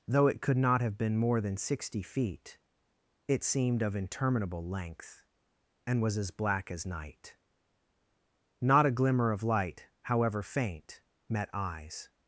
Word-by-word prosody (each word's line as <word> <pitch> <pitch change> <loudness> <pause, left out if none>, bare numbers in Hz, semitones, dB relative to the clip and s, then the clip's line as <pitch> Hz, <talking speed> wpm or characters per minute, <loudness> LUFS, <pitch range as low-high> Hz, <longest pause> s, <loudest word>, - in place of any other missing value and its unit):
Though 140 +3 +6
it - - 0
could 135 -2 +2
not 125 -1 +4
have 110 -4 -2
been 110 -1 0
more 115 0 +3
than 100 -2 -3
sixty 115 -2 -3
feet, 110 -1 -5 0.7
it 135 -2 +1
seemed 125 -3 +2
of 105 -1 -1
interminable 100 -4 -2
length, 90 -3 -9 0.6
and 125 -1 +1
was 110 -1 +1
as 100 -3 -3
black 100 -3 -1
as 85 0 -6
night. 80 -5 -10 1.2
Not 140 +4 +7
a 145 - +5
glimmer 125 -2 +3
of 105 0 -4
light, 105 -7 -1 0.2
however 115 -3 +1
faint, 100 - -5 0.3
met 105 -3 -2
eyes. 85 -5 -7
110 Hz, 145 wpm, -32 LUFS, 95-125 Hz, 1.2 s, Not